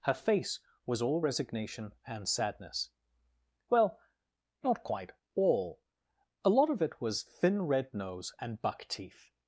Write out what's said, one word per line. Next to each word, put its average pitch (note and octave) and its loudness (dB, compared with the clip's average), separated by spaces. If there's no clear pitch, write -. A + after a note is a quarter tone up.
Her C#3 2
face - 0
was A#2+ 0
all C#3+ 2
resignation A2+ -4
and G#2+ -8
sadness. - -4
Well, A#3 4
not B3 0
quite G2 -4
all. A2+ 2
A F#3+ 6
lot C4+ 6
of A#3+ -2
it - -2
was A2 -4
thin, G3 0
red C3+ 0
nose F#2+ -6
and A#2+ -6
buck - -2
teeth. - -12